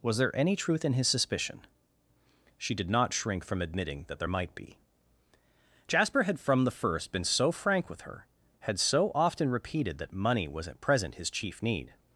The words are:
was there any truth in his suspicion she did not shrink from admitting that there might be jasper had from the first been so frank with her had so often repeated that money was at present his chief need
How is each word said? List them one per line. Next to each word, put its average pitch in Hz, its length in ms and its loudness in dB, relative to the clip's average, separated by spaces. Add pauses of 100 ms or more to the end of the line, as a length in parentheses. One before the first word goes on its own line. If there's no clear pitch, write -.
was 113 140 2
there 127 180 2
any 170 200 2
truth 165 280 0
in 143 100 2
his 127 140 2
suspicion - 540 -2 (960)
she - 160 -4
did 87 160 -2
not 120 240 2
shrink 95 320 -2
from 92 160 -2
admitting 80 460 -4
that 73 100 -8
there 85 100 -4
might 90 300 -4
be - 220 -16 (1080)
jasper 214 360 2
had 180 160 -2
from 131 240 4
the 123 80 2
first 82 400 -4
been 90 140 -2
so 143 260 2
frank - 380 0
with - 120 -12
her - 260 -14 (340)
had 101 180 -2
so 175 360 2
often 160 340 2
repeated 117 500 -2
that 80 140 -8
money 98 360 0
was 82 200 -6
at - 120 -14
present 120 340 2
his 85 160 -8
chief - 320 -8
need 85 320 -2 (200)